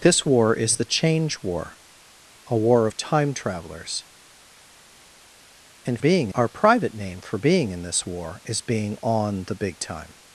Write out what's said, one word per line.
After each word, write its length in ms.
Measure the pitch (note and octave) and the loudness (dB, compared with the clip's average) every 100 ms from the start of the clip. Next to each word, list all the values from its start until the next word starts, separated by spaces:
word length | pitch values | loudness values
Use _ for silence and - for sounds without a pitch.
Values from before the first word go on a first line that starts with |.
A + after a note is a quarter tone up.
This 240 | E3+ F3 | 6 4
war 300 | E3 B2+ A2 | 4 4 4
is 220 | A2+ A2+ - | 2 0 0
the 80 | |
Change 540 | - - D#3+ D#3+ D#3 - | 0 0 2 0 -2 -4
War, 380 | G2+ E2+ D#2+ - - - - - - - - | -6 -6 -8 -14 -20 -20 -20 -20 -20 -20 -2
a 100 | A#2 | 0
war 300 | A2+ A#2+ A2 | 4 4 4
of 120 | - | -2
time 360 | - D#3 C#3+ | -2 0 0
travelers 720 | C3 - F2+ E2 D#2+ F#2 - - - - - - - - - - - - - - - - - - - - | -2 -6 -6 -10 -14 -10 -12 -12 -20 -20 -20 -20 -20 -20 -20 -20 -20 -20 -20 -20 -20 -20 -20 -20 -10 -6
in 120 | A#2+ | 0
being, 320 | D3 F#3 A2+ | 2 2 0
our 140 | A2 A#2 | 0 -2
private 460 | - G#3 A#3+ C#3 | 4 4 4 0
name 280 | A2 G2+ F2+ | -6 -10 -10
for 160 | - G2+ | -6 0
being 320 | C#3 F#3 A2+ | 2 2 2
in 120 | F2 | -4
this 240 | F2 - - | -4 -6 -6
war 360 | F2 E2 - | -8 -8 -10
is 180 | - A2 | -8 -8
being 360 | - A2+ G#2 G#2+ | -2 -2 -2 -4
on 440 | A2+ A2+ G#2 G2 F#2 | -2 0 0 -4 -6
the 100 | G2 | -6
Big 240 | G2+ E2 | -6 -6
Time. 360 | - E2 D#2 - - | -10 -10 -12 -20 -20